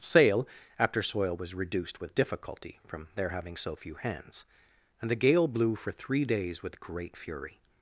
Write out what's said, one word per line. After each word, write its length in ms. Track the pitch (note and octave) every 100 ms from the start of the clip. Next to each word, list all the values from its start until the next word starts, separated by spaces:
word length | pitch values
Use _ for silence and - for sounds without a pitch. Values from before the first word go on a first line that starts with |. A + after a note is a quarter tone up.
Sail 440 | - E3+ B2+ G2+ C3+ - - -
after 240 | A#2 A2+
soil 360 | - G#2+ F#2+ F2
was 160 | F2
reduced 480 | F#2 F#2 F#2+ E2+ -
with 140 | E2+
difficulty 640 | - - - - - - -
from 220 | - D#2+ D#2+
their 140 | - F#2
having 260 | F2+ F2
so 220 | E2+ - D#2
few 180 | G2+
hands, 520 | - A#2+ E2 - - - _ _ _ _ _
and 80 | A#2
the 60 | A2+
gale 320 | C3 E3+ D#3+
blew 280 | A#2 A2+ A2
for 160 | -
three 320 | - - C3+
days 380 | C3 G#2+ F2+ E2+
with 180 | F#2 -
great 360 | - E2+ F2 -
fury. 440 | - D2+ D2 - _ _